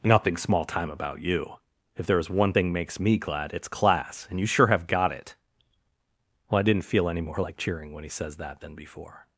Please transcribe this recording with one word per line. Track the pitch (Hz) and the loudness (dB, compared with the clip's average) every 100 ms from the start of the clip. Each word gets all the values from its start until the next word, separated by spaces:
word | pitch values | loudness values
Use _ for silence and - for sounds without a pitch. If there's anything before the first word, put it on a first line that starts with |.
Nothing | 110 110 - 85 | 6 6 4 -2
small | - 90 | 0 0
time | 80 - 80 | 0 -4 -6
about | 76 73 57 | -6 -8 -6
you! | 80 87 67 - _ _ _ | -2 -2 -4 -14 _ _ _
If | - 82 | -8 2
there | 90 | 2
is | 80 | 2
one | 92 101 | 2 4
thing | 95 90 | 4 2
makes | 87 82 - | -2 -4 -2
me | 107 110 | 2 2
glad, | - 76 76 | 0 -6 -4
it's | - - | -8 -10
class, | - 104 85 - - - | 2 2 2 -2 -12 -8
and | 92 | -4
you | |
sure | 107 - 113 | 0 4 6
have | 98 85 | 6 4
got | 92 90 | 0 0
it!" | 67 - - _ _ _ _ _ _ _ _ _ _ _ | -2 -14 -20 _ _ _ _ _ _ _ _ _ _ _
Well, | 101 | 2
I | |
didn't | 104 101 | 4 2
feel | - 104 87 | 2 0 2
any | 85 | -2
more | 80 90 | -4 -4
like | 92 - | -6 -4
cheering | - 82 76 | -6 -6 -8
when | 76 | -12
he | 76 | -12
says | - 78 73 | -8 -8 -8
that | 76 71 | -12 -12
than | 76 | -16
before. | 76 76 - 85 - _ | -16 -16 -16 -18 -18 _